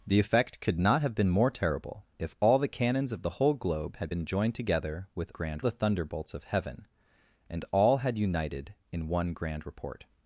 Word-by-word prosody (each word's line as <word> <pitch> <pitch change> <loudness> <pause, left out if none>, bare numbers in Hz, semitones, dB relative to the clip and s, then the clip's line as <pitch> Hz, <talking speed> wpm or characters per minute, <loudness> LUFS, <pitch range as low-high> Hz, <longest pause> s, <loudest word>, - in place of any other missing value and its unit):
The 100 +1 +5
effect 105 0 +3
could 85 - 0
not 105 - +5
have 140 -6 -1
been 105 -3 +3
more 115 +9 +4
terrible 80 - -3
if - - -7
all 115 +6 +7
the 140 - +1
cannons 130 +1 0
of 110 -6 -6
the 85 - -2
whole 135 +11 +3
globe 85 - -4
had - - -5
been 85 -2 -4
joined 105 +7 0
together 85 -5 -2
with 85 -2 -6
grand 80 -2 -6
the 125 - +1
thunderbolts 105 -8 -2
of - - -9
heaven - - -4 0.6
and - - -6
all 100 +8 +6
had 125 -4 -2
united 80 -5 -2 0.2
in 85 -3 -5
one 85 0 -1
grand 75 -1 -6
report. - - -11
95 Hz, 200 wpm, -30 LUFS, 85-115 Hz, 0.6 s, all